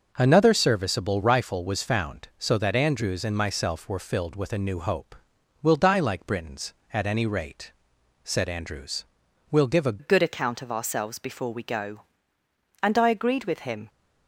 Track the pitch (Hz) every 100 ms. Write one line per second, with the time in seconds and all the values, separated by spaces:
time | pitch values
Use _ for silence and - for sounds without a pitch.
0 | _ - 131 175 226 214 147 104 95 -
1 | 95 101 104 127 - 95 90 98 - 113
2 | 76 64 - _ - 113 101 113 156 123
3 | 110 92 110 104 104 - 92 80 - 95
4 | - 104 85 95 92 104 98 90 85 80
5 | - - _ _ _ _ 151 156 190 196
6 | 135 92 - 95 80 67 - _ _ 113
7 | 101 110 113 101 76 - - _ _ _
8 | _ _ - - 90 85 82 73 67 -
9 | - _ _ _ _ 151 131 165 131 104
10 | - 190 170 - 127 120 123 113 117 127
11 | 107 117 131 - 123 117 113 117 104 107
12 | _ _ _ _ _ _ _ _ 202 226
13 | 233 220 240 262 190 156 127 110 110 _
14 | _ _